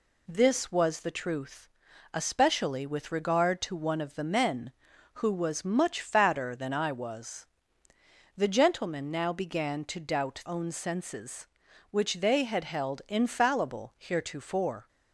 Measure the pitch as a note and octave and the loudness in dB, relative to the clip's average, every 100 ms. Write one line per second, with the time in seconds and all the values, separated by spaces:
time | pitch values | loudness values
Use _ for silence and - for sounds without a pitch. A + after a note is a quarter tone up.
0 | _ _ - E3+ B3+ B3+ - F3+ E3 D#3+ | _ _ -8 4 4 4 0 2 2 2
1 | E3+ - F3+ D#3 C3+ - - _ _ - | -8 -4 -4 -4 -6 -16 -20 _ _ -20
2 | - E3 - - C#4+ - E3 C3 C#3 D3 | -8 -6 -4 4 4 4 -2 -2 -4 -6
3 | - D#3+ D#3 E3+ F3 F3+ - F3 D#3 D#3 | -4 -4 2 4 4 2 -4 -4 -2 0
4 | C#3+ - D3+ G#3+ A#3+ B2+ B2+ _ _ - | -2 -4 0 2 2 0 -8 _ _ -20
5 | _ - A3 F#3 E3 D3+ F#3 A3+ E4+ - | _ -2 -2 2 -2 -2 0 2 2 0
6 | - A3 G3 D3 B2 B2 C3 C#3 D#3+ B2 | 2 4 4 2 -4 -6 -4 -2 -2 -4
7 | A#2+ A2+ A2+ - - _ _ _ _ _ | -6 -8 -12 -16 -20 _ _ _ _ _
8 | _ _ _ - G3+ G3+ D#4+ E4 G3 D3 | _ _ _ -2 2 6 6 4 -6 -4
9 | C#3+ E3 E3+ F3 F3+ E3 D3 D3 D3+ F3 | -4 -2 -2 -2 -2 -2 0 -2 -6 -10
10 | D3+ D3+ C3+ - - F3 E3+ D3+ F3+ F3 | -2 0 0 -6 -6 -4 -4 -4 -4 -4
11 | - B2 A#2+ - - _ _ - _ G3+ | -6 -10 -10 -14 -18 _ _ -20 _ 0
12 | G3+ F3+ G3+ C#4 B3 G#3 D#3+ D#3 C3+ C#3 | 0 0 2 2 2 -2 -2 -4 -4 -6
13 | - G#3 A#3+ - B3 C4+ D3 A#2 A2 _ | -4 0 0 2 2 2 -2 -4 -12 _
14 | - F3 - D3 - F#3+ F3 G#2+ _ _ | -2 -2 -2 -12 -4 -2 -2 -4 _ _
15 | _ | _